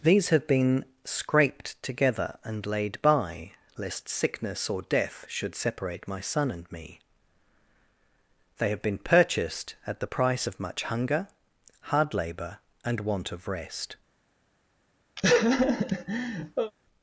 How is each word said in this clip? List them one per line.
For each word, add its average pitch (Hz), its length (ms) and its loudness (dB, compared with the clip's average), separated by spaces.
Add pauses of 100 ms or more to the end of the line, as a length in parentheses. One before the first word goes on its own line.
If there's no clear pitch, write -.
'These 180 260 6
have 147 180 4
been 131 360 4 (220)
scraped - 760 0
together 123 600 0
and 107 220 -6
laid 104 380 -2
by, 92 480 2 (260)
lest - 320 -6
sickness - 580 -4
or 95 160 -4
death - 440 -2
should - 260 -6
separate 90 560 -6
my 98 140 -6
son 147 300 -2
and 87 200 -10
me. 80 300 -14 (1600)
They 110 100 2
have 104 120 -2
been 101 160 0
purchased - 800 2 (100)
at 104 140 -6
the - 80 -4
price 127 420 0
of 98 140 -6
much 92 240 -6
hunger, 127 440 -2 (540)
hard 147 320 0
labour, 85 440 -4 (260)
and 120 180 -2
want 101 300 -2
of 90 160 -8
rest. - 480 -8 (3000)